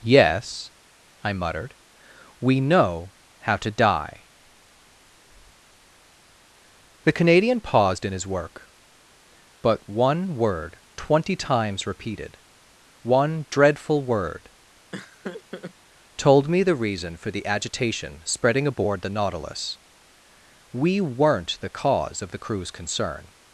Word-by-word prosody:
"Yes," 130 +5 +4 0.5
I 105 - -1
muttered, 90 -4 -6 0.6
"we 130 +2 +3
know 95 - +2 0.3
how - - +1
to - - -4
die!" - - +1 2.8
The 160 - +5
Canadian 180 +10 +5
paused 95 - +2
in 105 -2 -4
his 95 0 -6
work. 90 -4 -8 0.9
But - - +1
one 140 - 0
word 90 -7 -2 0.2
twenty 160 +5 +1
times 110 - -1
repeated, 100 +1 -9 0.6
one 145 +6 +2
dreadful 145 +1 +4
word, 115 -6 -4 1.7
told 140 +1 +6
me 180 +3 +3
the 185 -3 +3
reason 95 - -5
for - - -8
the 100 - -7
agitation 100 - -3
spreading 135 - +1
aboard 105 -8 -2
the 95 - -5
Nautilus. 95 -6 -5 1.0
We 170 +11 +1
weren't 145 - +1
the - - -8
cause - - -1
of - - -10
the - - -10
crew's 90 -5 -6
concern. - - -6
115 Hz, 105 wpm, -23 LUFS, 95-150 Hz, 2.8 s, told